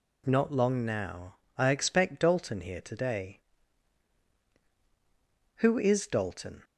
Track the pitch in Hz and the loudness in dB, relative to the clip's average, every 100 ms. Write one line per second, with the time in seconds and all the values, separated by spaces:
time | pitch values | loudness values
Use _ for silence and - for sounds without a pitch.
0 | _ _ 131 131 139 139 123 127 113 107 | _ _ 0 0 2 0 0 0 -2 -4
1 | 92 87 90 _ _ - 131 139 - 185 | -4 -8 -14 _ _ 0 0 2 0 2
2 | 185 139 165 180 - 101 92 87 - 110 | 0 2 2 2 -2 -8 -8 -10 -10 -6
3 | 127 107 95 98 _ _ _ _ _ _ | -4 -4 -6 -16 _ _ _ _ _ _
4 | _ _ _ _ _ _ _ _ _ _ | _ _ _ _ _ _ _ _ _ _
5 | _ _ _ _ _ _ 226 226 202 202 | _ _ _ _ _ _ 2 4 2 2
6 | - 113 92 - 95 85 _ | 0 -2 -2 -6 -14 -16 _